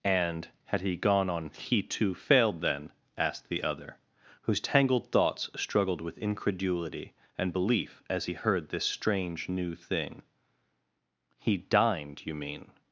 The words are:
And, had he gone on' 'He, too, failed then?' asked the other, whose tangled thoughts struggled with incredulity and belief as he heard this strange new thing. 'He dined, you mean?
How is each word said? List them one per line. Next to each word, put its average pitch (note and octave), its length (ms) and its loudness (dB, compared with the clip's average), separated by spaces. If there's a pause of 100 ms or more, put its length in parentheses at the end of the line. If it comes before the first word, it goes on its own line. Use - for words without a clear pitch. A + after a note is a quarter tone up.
And, F2 460 0 (160)
had F#2+ 160 -2
he F#2 140 0
gone G2 340 2
on' E2 220 -4
'He, - 320 -2
too, G2 320 0
failed A2+ 460 4
then?' D2 300 -2 (260)
asked - 320 -2
the F2 120 -2
other, - 360 -4 (460)
whose G#2 160 0
tangled C3 520 2
thoughts F2 440 2
struggled F#2 460 0
with E2 160 -8
incredulity F2+ 960 -2 (240)
and F2+ 160 -2
belief F#2+ 560 0
as F2+ 180 -4
he F2 100 -4
heard F#2 360 -2
this E2+ 160 -4
strange F#2 640 -2
new F2+ 260 -2
thing. E2 480 -6 (1160)
'He G2+ 200 0
dined, F2 680 2
you D#2+ 80 -4
mean? D2 380 -8 (200)